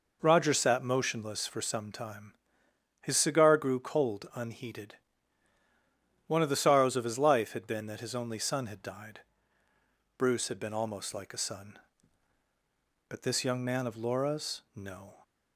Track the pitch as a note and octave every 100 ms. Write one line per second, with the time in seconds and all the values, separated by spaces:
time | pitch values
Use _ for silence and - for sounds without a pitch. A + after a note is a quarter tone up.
0 | _ _ D#3+ E3+ D3+ C3+ C3+ B2 B2+ C3
1 | A#2+ A#2 G#2+ G#2 - A#2 - A2+ G#2 -
2 | A2+ G#2 G#2 _ _ _ _ _ _ _
3 | - C3 D#3+ D3+ D#3 D3+ C#3+ B2+ - D#3
4 | B2+ G2+ - B2+ A#2 A2 A#2+ A2 G#2 -
5 | _ _ _ _ _ _ _ _ _ _
6 | _ _ - D#3 D3+ C3+ D#3 C#3+ C3 B2
7 | A#2 A2+ D3+ C3 G#2+ A2+ G2+ A2 G#2+ G#2+
8 | A#2 B2 A#2+ A2 - C#3+ A#2 G2+ - F#2+
9 | A2 G#2 _ _ _ _ _ _ _ _
10 | _ - B2+ A#2+ - A2 G#2+ G#2+ A2 G2+
11 | - G#2 F#2+ - - G2 G#2 - _ _
12 | _ _ _ _ _ _ _ _ _ _
13 | _ A2 B2+ A#2+ C3 B2+ B2 B2+ B2+ A2
14 | A#2 B2+ C#3 D3+ - - _ G2+ G2 F#2
15 | G2 - _ _ _